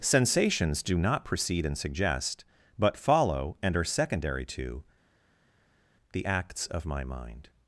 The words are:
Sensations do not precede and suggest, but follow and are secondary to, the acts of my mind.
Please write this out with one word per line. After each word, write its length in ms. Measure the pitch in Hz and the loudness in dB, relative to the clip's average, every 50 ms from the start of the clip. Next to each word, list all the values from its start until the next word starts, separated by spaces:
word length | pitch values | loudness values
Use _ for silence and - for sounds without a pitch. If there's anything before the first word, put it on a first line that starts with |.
| - | 2
Sensations 760 | - - 135 127 - - 175 208 214 - - - 78 73 - | 4 4 4 4 4 4 2 2 2 2 2 0 0 0 -2
do 160 | - - 92 | 0 0 2
not 260 | 85 87 104 139 - - | 2 4 2 0 0 -2
precede 420 | - - 87 - - 90 85 78 | -4 -4 -4 -2 -2 0 0 0
and 120 | 73 73 | -2 -2
suggest, 680 | - - 76 71 82 98 87 69 64 - - - - - _ _ _ _ _ _ | -2 -4 -6 -2 0 0 0 0 0 -2 -6 -8 -8 -14 _ _ _ _ _ _
but 200 | - 104 104 - | 2 2 2 2
follow 600 | - - - 147 165 151 98 73 67 67 76 - _ | 2 2 4 4 4 4 2 2 0 -2 -4 -6 _
and 160 | - 95 85 | -2 0 2
are 60 | 87 82 | 2 0
secondary 640 | - - - 151 - - 85 71 76 65 65 64 | 0 0 0 0 0 0 -2 -2 -2 -2 -4 -6
to, 360 | - - - 65 64 60 65 - _ _ _ _ _ _ _ _ _ _ _ _ _ _ _ _ _ _ _ _ _ _ _ _ _ - | -8 -8 -6 -6 -6 -6 -8 -12 _ _ _ _ _ _ _ _ _ _ _ _ _ _ _ _ _ _ _ _ _ _ _ _ _ -6
the 140 | 95 92 | -4 -2
acts 420 | 98 98 92 90 - - - - | 0 -2 -2 -2 -6 -8 -10 -8
of 180 | - - 85 85 | -4 -6 -4 -4
my 200 | 80 71 69 67 | -4 -4 -4 -4
mind. 440 | 65 65 64 60 58 57 64 - - _ _ _ | -6 -8 -10 -10 -12 -14 -16 -18 -20 _ _ _